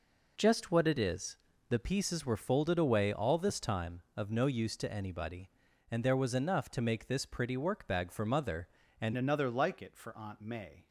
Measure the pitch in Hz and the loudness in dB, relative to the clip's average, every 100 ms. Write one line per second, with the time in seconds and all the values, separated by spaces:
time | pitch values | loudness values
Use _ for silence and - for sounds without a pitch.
0 | _ _ _ - 208 226 - 170 156 147 | _ _ _ 4 4 4 2 4 4 2
1 | 95 90 - - _ _ _ 120 - 196 | 0 0 -6 -14 _ _ _ 0 2 0
2 | - 170 135 107 - 131 156 170 151 107 | 0 -4 -2 -2 2 2 4 2 4 4
3 | 101 104 113 165 202 - - 95 85 85 | 4 2 2 2 2 -2 -2 -2 -2 -8
4 | - - 104 113 139 120 110 - - 104 | -10 -8 -2 2 2 2 -2 -2 -6 -4
5 | 95 87 80 90 95 _ _ _ _ 117 | -6 -4 -6 -8 -14 _ _ _ _ 0
6 | 127 131 131 127 147 180 - - 117 113 | 2 2 2 0 0 0 -2 -2 0 -2
7 | - 127 - - 123 127 160 208 - 92 | -2 -4 -4 -6 -4 -2 -2 -4 -2 -2
8 | 87 - 107 143 123 82 87 _ _ _ | -2 -4 0 0 0 -6 -8 _ _ _
9 | 110 127 131 147 135 120 165 - 95 - | -4 0 0 2 0 0 0 -2 -16 -14
10 | 117 110 107 104 107 117 87 90 _ | -14 -12 -12 -10 -10 -10 -10 -18 _